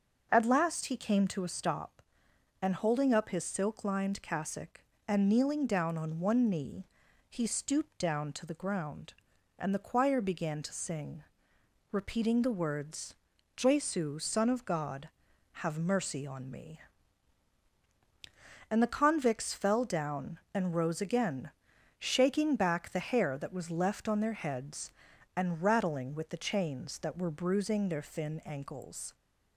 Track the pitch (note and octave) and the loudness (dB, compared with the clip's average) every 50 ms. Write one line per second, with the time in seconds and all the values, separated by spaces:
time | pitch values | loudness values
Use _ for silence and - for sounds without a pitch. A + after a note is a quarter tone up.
0 | _ _ _ _ _ _ - A#3 A3 A#3 B3 C#4 E4+ E4 - - - - B3+ - | _ _ _ _ _ _ 4 4 6 6 4 4 4 2 -2 -4 -4 -6 -6 -6
1 | - - G#3 G3+ G3 F#3 - G3+ F3+ F3 - - - F3 D3+ D#3 - - _ - | -2 0 2 2 2 2 0 -4 -6 -6 -8 -2 -2 -2 -2 -2 -6 -10 _ -20
2 | _ _ _ _ _ _ _ _ _ _ _ _ - F#3+ F#3 - - G#3+ A#3+ B3+ | _ _ _ _ _ _ _ _ _ _ _ _ 0 0 0 2 2 2 2 4
3 | C#4 C4+ A#3+ G#3+ G#3+ - - F3 - - - - G3 A3 A3 - - G3+ G3 G3 | 4 4 4 4 2 2 -4 -4 -4 -4 -4 -2 -2 -2 -2 -4 -4 -2 -2 0
4 | F#3+ G3 G3 - - - F3 D#3 D#3 - - - D#3+ - _ - _ _ _ _ | 0 -2 -4 -4 -4 -4 -4 -4 -4 -6 -8 -10 -10 -12 _ -20 _ _ _ _
5 | _ - G#3 G3+ G3 G3 G#3+ A#3+ C4+ C#4+ D4+ D4+ C#4+ - G#3 F#3 E3 E3 E3 D#3+ | _ 0 2 4 6 6 6 6 4 4 2 0 0 2 2 0 0 0 -2 -2
6 | D#3 D#3+ D#3+ E3 F3 G3+ A3+ B3 B3 A3 F#3 D#3 C3+ - - F#3 F#3+ _ _ _ | -4 -4 -4 -2 0 2 4 4 4 4 2 0 -2 -6 -8 -12 -14 _ _ _
7 | _ _ _ _ _ _ - - A#3 G#3 - - - - C4+ D4+ D#4 _ _ _ | _ _ _ _ _ _ -4 -4 -2 -2 -2 -4 -2 0 0 0 0 _ _ _
8 | - E3+ D3+ D3 D3+ D3 C#3+ - - D#3 E3 - - F#3+ G3+ F#3+ D#3 D3 D#3 D#3 | 0 0 0 0 -4 -6 -8 -10 -10 -10 -10 -6 -4 -2 -2 -2 -4 -6 -8 -12
9 | D#3 - - _ _ _ _ _ _ _ _ - - G3 G3 G3 - - - A#3+ | -14 -18 -20 _ _ _ _ _ _ _ _ -4 -2 -2 -2 -2 -4 0 2 2
10 | C4 C#4+ C#4 B3+ G3+ F#3+ F3+ - E3 D#3 D3+ D3+ D3+ - - - - - E3 D3+ | 4 4 2 2 0 -2 -2 -2 -2 -4 -4 -4 -8 -8 -8 -8 -6 -6 -6 -6
11 | D3 C#3 C#3 D3+ - _ _ _ _ _ _ _ _ _ _ _ _ _ - G3 | -6 -8 -10 -12 -16 _ _ _ _ _ _ _ _ _ _ _ _ _ -4 -4
12 | G3 - - A3+ G#3+ A3 A#3 A#3+ A#3+ C4 A3+ F3+ E3+ D3+ D3 D3 C#3+ D3+ D#3 - | -4 -2 -2 0 2 4 4 4 2 2 0 0 -2 -2 -2 -4 -6 -8 -10 -12
13 | - - - _ _ _ _ _ _ _ _ - - B3+ C#4+ D4 - - - F#3 | -12 -12 -16 _ _ _ _ _ _ _ _ 2 4 4 4 4 0 -2 -2 -2
14 | D#3+ D3 C#3 D#3 - - - A3 A3+ A#3+ B3+ A#3+ - - F3 D#3+ D3+ C#3 C3+ C#3 | -2 -2 -4 -4 -6 -2 2 2 4 4 2 0 -2 -2 -2 -2 -2 -4 -6 -8
15 | D3 D#3+ _ _ _ _ _ _ _ _ _ - - E3 D3+ D#3 E3 F3 G3 F#3+ | -12 -16 _ _ _ _ _ _ _ _ _ -4 -4 -2 0 0 2 2 2 2
16 | - - - C3+ C#3 C#3+ C3+ C3 B2+ C3+ C3+ - - D#3 D#3+ - - - _ _ | 0 -2 -6 -6 -6 -6 -8 -10 -10 -10 -10 -12 -12 -14 -16 -18 -20 -20 _ _
17 | _ _ _ _ _ _ _ _ _ _ _ _ _ _ _ _ _ _ _ _ | _ _ _ _ _ _ _ _ _ _ _ _ _ _ _ _ _ _ _ _
18 | _ _ _ _ - - _ _ - - - - - _ A3 A3+ A#3 A#3+ - - | _ _ _ _ -20 -20 _ _ -20 -20 -20 -20 -6 _ 4 4 4 2 4 4
19 | D4 D4 D#4+ D#4+ B3+ A#3+ A3 - - - - - - G3 G#3 A#3 B3+ - - D#3+ | 4 4 4 6 2 2 2 2 -4 -8 -6 0 2 2 2 2 2 0 0 -2
20 | D3 D3 D3 C#3+ - - E3 - _ _ - G3+ F#3 F3+ E3 E3+ E3 E3 E3+ - | 0 -2 -4 -4 -6 -8 -10 -12 _ _ -2 -2 0 2 2 2 0 0 0 -2
21 | G3+ F#3 A#3+ A#3+ A#3+ F3+ C3+ C3 - - _ _ _ _ _ _ _ _ _ _ | -2 0 0 0 2 0 -2 -4 -8 -10 _ _ _ _ _ _ _ _ _ _
22 | - - - - B3+ C#4+ - D4+ D4+ D#4 C#4+ G#3 G3+ F3 E3+ F3 - - - F3+ | -4 0 4 4 4 4 4 2 2 2 4 4 4 2 2 0 -2 -4 -4 -4
23 | - - C4 A#3+ F#3+ C#3+ C3 D3 - - F3+ F#3 E3 E3 E3 E3 F3+ F#3+ G#3 - | -2 2 2 2 2 2 0 -2 -6 -6 -4 -6 -6 -4 0 2 2 2 0 -2
24 | - A3 G#3+ G#3 G#3+ A3+ A3 - - D#3 C#3 B2+ C3 C#3+ - - - - _ - | -2 -2 0 0 0 0 -2 -2 -4 -4 -4 -4 -6 -8 -10 -12 -12 -12 _ -20
25 | - - - - - _ _ F3+ F#3 F3+ E3+ D#3 E3+ G3+ A3 A#3 G#3+ F3 D3+ C3+ | -20 -20 -20 -20 -20 _ _ -2 0 0 0 2 4 4 4 6 4 2 0 -2
26 | B2+ B2+ D3 D#3 D3+ _ - - - - - G3+ F#3 D#3 C#3 B2 A#2+ - - - | -4 -4 -6 -6 -6 _ -8 -6 -4 0 0 2 0 0 -2 -6 -8 -10 -8 -6
27 | - D#3 - E3+ F#3 E3+ D3+ - F3 F3+ F#3+ G#3 G3 - G#3+ G#3 G3+ F#3 E3 D3 | -6 -6 -4 -2 -2 -2 -2 -2 0 2 2 2 2 0 0 0 2 0 0 -4
28 | D3 - - - D#3 D3+ D#3 D#3+ - D3+ D3+ C#3 C3+ - D3+ B2+ G#2+ E2 - - | -4 -6 -4 -4 -4 -2 -4 -6 -8 -8 -8 -8 -8 -8 -10 -10 -12 -12 -12 -12
29 | - - - _ _ _ _ _ _ _ _ | -12 -12 -14 _ _ _ _ _ _ _ _